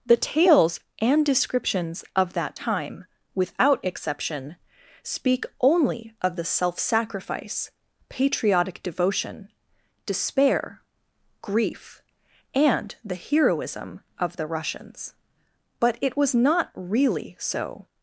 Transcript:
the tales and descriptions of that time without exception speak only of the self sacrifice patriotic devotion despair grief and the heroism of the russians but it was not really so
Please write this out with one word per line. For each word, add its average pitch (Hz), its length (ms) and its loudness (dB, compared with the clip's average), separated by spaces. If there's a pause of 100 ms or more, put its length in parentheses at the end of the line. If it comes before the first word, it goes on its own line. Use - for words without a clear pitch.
the 233 120 6
tales 277 600 4 (200)
and 285 260 2
descriptions 240 760 -2 (120)
of 185 180 2
that 160 240 -4
time 180 500 -6 (300)
without 196 480 2
exception 151 720 -6 (480)
speak - 420 -2 (160)
only 262 600 2
of 180 140 -2
the 170 100 -4
self 180 340 -2
sacrifice - 920 -4 (360)
patriotic 196 760 0
devotion 175 680 -4 (560)
despair 208 760 0 (600)
grief - 600 -2 (540)
and 233 480 2
the 180 120 -4
heroism 175 840 0 (160)
of - 200 -4
the 156 100 -4
russians - 680 -8 (640)
but 240 220 2
it 277 160 0
was 285 160 2
not 277 420 2
really 190 640 0
so 87 460 -6 (180)